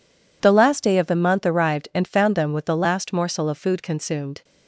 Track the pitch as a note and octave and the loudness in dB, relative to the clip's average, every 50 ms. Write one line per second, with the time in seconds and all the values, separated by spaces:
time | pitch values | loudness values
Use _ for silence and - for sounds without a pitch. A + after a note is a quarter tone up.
0 | _ _ _ _ _ _ _ _ - G3+ G3+ G#3+ A3+ C4+ D4 - - G#3+ F#3+ F#3 | _ _ _ _ _ _ _ _ 2 4 6 6 4 4 2 0 0 2 2 2
1 | E3+ - F3 F3 F3 F3+ F#3+ G3+ - F#3 E3 F3 E3 D#3+ D3+ D3 - - _ F3 | 2 0 0 0 2 0 0 0 0 0 0 2 0 0 -2 -4 -6 -6 _ -4
2 | F3+ - - G3 G3+ G#3+ G3+ F3+ D#3 D3+ D3+ D3+ - - D#3+ D#3+ F3+ F3 F3+ F#3+ | -4 0 0 0 2 2 2 0 -2 -2 -2 -4 -2 -2 -2 0 0 0 -2 -2
3 | - - - F3 F3 F3 - - D#3 D3+ D3 - - F#3+ F#3 F#3 - - D#3+ D#3 | -6 -4 -4 -4 -2 -2 -4 -4 -4 -4 -4 -4 -2 -4 -4 -2 -4 -6 -6 -6
4 | - - E3 D3 C#3+ C#3 C#3+ - _ _ _ _ _ | -4 -6 -6 -6 -6 -8 -12 -14 _ _ _ _ _